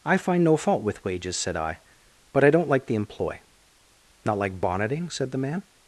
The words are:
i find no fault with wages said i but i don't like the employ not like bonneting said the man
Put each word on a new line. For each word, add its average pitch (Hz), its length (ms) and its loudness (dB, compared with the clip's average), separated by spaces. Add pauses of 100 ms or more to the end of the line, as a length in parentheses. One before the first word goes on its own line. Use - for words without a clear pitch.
i 175 120 2
find 180 260 2
no 160 140 6
fault 170 240 0
with 101 240 -4
wages 90 340 -6
said 87 200 -4
i 80 220 -4 (540)
but 135 100 4
i 139 80 10
don't 160 180 2
like 135 180 0
the 120 80 -2
employ 104 460 -6 (840)
not 107 140 -2
like 95 220 -4
bonneting 110 480 -2
said 131 220 -6
the 131 60 -6
man 143 260 -6 (240)